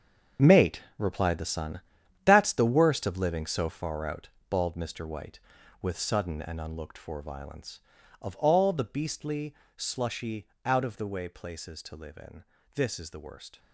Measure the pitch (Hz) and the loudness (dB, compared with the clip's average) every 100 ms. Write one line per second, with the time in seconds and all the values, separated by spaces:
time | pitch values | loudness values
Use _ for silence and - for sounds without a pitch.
0 | _ _ _ - 139 190 87 - - - | _ _ _ 6 10 10 8 0 -18 -4
1 | 101 - 90 85 80 - 78 90 _ _ | -4 2 2 2 -4 -4 -6 -8 _ _
2 | _ _ - 202 - - 117 131 165 135 | _ _ 6 6 6 2 4 6 4 4
3 | - 90 90 82 78 - 82 - 85 78 | -4 -2 -2 -2 -4 -2 -4 -4 -6 -4
4 | 76 - - _ _ 95 87 85 80 - | -6 -8 -14 _ _ 0 0 -2 -8 -8
5 | 80 78 - - _ - - _ 92 - | -8 -8 -10 -18 _ -20 -20 _ -6 -4
6 | - 107 92 78 78 80 80 80 78 - | 0 0 0 -6 -6 -6 -6 -8 -10 -12
7 | - 76 73 69 71 73 - - _ _ | -10 -8 -8 -10 -12 -14 -16 -18 _ _
8 | _ - 98 - 147 180 196 165 113 143 | _ -12 -12 -2 2 4 2 0 -4 -6
9 | 156 - 151 147 147 _ _ - - - | -6 -8 -6 -6 -8 _ _ -12 -10 -4
10 | 120 - 117 110 - _ 123 131 123 104 | -4 -4 -8 -8 -10 _ 0 0 0 -6
11 | 104 98 87 - 90 82 - 80 - 78 | -6 -6 -8 -10 -12 -12 -12 -14 -14 -14
12 | 76 73 73 78 - _ _ - 131 - | -14 -14 -18 -18 -20 _ _ -4 -4 -4
13 | 82 78 73 62 - - _ | -12 -14 -14 -16 -18 -20 _